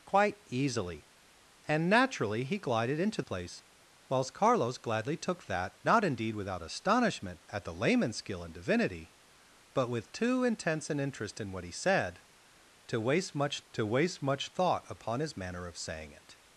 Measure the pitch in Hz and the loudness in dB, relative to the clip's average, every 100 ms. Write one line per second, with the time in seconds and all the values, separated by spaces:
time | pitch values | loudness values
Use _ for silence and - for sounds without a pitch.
0 | - 196 208 - - 123 139 117 90 78 | 4 4 4 0 -4 0 0 0 -4 -8
1 | - - - - - - - 156 170 220 | -14 -20 -20 -20 -20 -14 -2 2 6 6
2 | 262 - 113 110 135 202 - 113 117 151 | 4 0 -2 0 -2 -4 0 2 2 0
3 | 208 - - 92 90 - - - - - | 0 -2 -4 -6 -6 -12 -20 -20 -20 -20
4 | - 131 131 - 214 233 120 - 120 110 | 0 0 0 4 4 6 2 -2 -2 0
5 | 113 170 - 175 - 90 92 - 147 214 | 0 -4 -4 -4 -2 -2 -2 -2 4 4
6 | 196 117 110 104 98 92 82 - 185 240 | 4 0 -2 -2 -4 -6 -8 -4 2 4
7 | 226 - 95 87 - 104 101 85 127 247 | 2 -2 -10 -12 -8 -6 -6 0 2 4
8 | 151 - - 92 85 82 98 226 185 87 | 2 -4 -8 -8 -8 -8 0 2 0 -4
9 | 82 - - - - - - - 120 120 | -12 -20 -20 -20 -20 -20 -4 -2 0 -2
10 | - - 233 254 247 220 170 156 - 147 | -4 -2 0 2 2 0 -2 -2 -2 -2
11 | 139 - 104 - 101 95 87 - 175 190 | -2 -4 -8 -6 -8 -8 -10 -2 2 2
12 | 95 90 - - - - - - - 120 | 0 -8 -20 -20 -20 -20 -20 -20 -6 -2
13 | 110 160 185 147 143 - - - 107 123 | 2 0 0 -2 -2 -4 -8 -4 0 2
14 | 175 - 135 139 - - 180 110 - 107 | 2 0 -2 -2 -4 0 2 0 -4 -10
15 | - 120 156 - 90 90 87 - - 80 | -4 -4 -4 -6 -8 -6 -10 -10 -8 -8
16 | 78 - - - - | -12 -18 -20 -20 -20